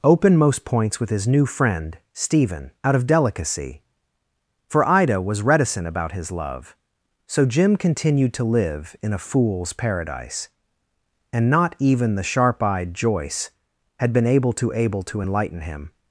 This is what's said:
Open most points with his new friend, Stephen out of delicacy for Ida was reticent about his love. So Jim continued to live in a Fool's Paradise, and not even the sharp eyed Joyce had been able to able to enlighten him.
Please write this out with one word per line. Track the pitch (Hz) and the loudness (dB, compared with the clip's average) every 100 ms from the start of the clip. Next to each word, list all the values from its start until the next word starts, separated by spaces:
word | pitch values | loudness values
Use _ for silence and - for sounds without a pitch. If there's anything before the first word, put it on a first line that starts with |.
Open | 139 165 196 | 6 6 6
most | 170 147 131 | 6 4 2
points | - 117 110 - | -2 0 0 -2
with | 113 | -4
his | 107 107 | -2 2
new | 143 | 2
friend, | 135 - 127 85 80 - _ | 2 0 0 0 -6 -14 _
Stephen | - - 156 117 80 67 _ | -10 0 2 2 -2 -12 _
out | 135 | -2
of | 135 123 | 0 2
delicacy | 160 127 - - - 67 62 _ _ _ _ _ _ _ _ _ | 2 2 -2 -6 -6 -10 -14 _ _ _ _ _ _ _ _ _
for | 151 143 | 0 2
Ida | 185 170 95 | 2 2 0
was | 92 104 | -2 -2
reticent | 107 156 127 104 | 2 2 2 -2
about | 85 85 82 | -6 -6 -6
his | 92 80 | -8 -10
love. | 87 73 65 - _ _ _ _ _ _ | -8 -8 -10 -14 _ _ _ _ _ _
So | - | 0
Jim | 135 127 196 | 2 4 2
continued | 208 180 151 160 143 131 | 2 0 0 0 2 0
to | - | 0
live | 117 117 90 76 78 - | 0 0 0 -4 -12 -8
in | 107 | -6
a | 101 | -6
Fool's | - 139 117 92 87 | -2 0 2 0 -6
Paradise, | - 117 92 80 64 60 - - _ _ _ _ _ _ _ _ | -6 -4 -4 -6 -10 -10 -12 -12 _ _ _ _ _ _ _ _
and | 117 117 | 0 2
not | 156 175 - | 4 0 0
even | 139 127 117 | 2 2 0
the | 101 | -2
sharp | 92 131 123 117 | -2 2 2 2
eyed | 104 95 87 | -2 -2 -4
Joyce | 87 117 98 73 - - _ _ _ _ _ | -2 -2 -2 -4 -8 -10 _ _ _ _ _
had | 120 | 0
been | 117 117 | 2 4
able | 135 127 | 2 2
to | - 120 | -2 -2
able | - 117 101 | 0 -2 -2
to | 90 107 | -4 -4
enlighten | 95 101 107 85 | -2 -2 -2 -6
him. | 80 73 76 _ _ | -10 -10 -14 _ _